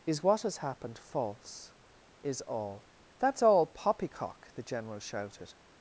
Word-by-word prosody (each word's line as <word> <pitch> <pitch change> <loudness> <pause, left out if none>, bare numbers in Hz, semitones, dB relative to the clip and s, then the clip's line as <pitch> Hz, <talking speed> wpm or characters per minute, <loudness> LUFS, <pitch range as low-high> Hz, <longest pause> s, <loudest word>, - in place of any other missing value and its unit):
Is 160 +1 0
what 205 +3 +5
has 210 -7 -2
happened 125 -5 -7
false? 100 -2 -6 0.5
Is 140 -3 -3
all" 105 -2 -6 0.3
"That's 270 +1 +3
all 205 -8 +9
poppycock!" - - -3
the - - -9
general 110 -4 -7
shouted. 100 0 -9
130 Hz, 135 wpm, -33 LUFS, -, 0.5 s, all